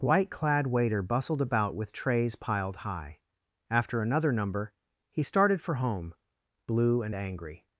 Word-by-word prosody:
White 190 +9 +4
clad 145 -2 +1
waiter 120 -5 +2
bustled 130 - 0
about 110 -6 +1
with 110 -1 -6
trays 120 -3 0
piled 100 -4 -3
high. 80 -5 -7 0.5
After 115 0 +1
another 145 +7 +2
number 105 -1 -2 0.4
he 155 - -2
started 195 +5 +4
for 165 0 -3
home, 105 -11 -3 0.5
blue 120 +1 +3
and 105 -2 -5
angry. 90 -5 -8
115 Hz, 145 wpm, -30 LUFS, 100-135 Hz, 0.5 s, White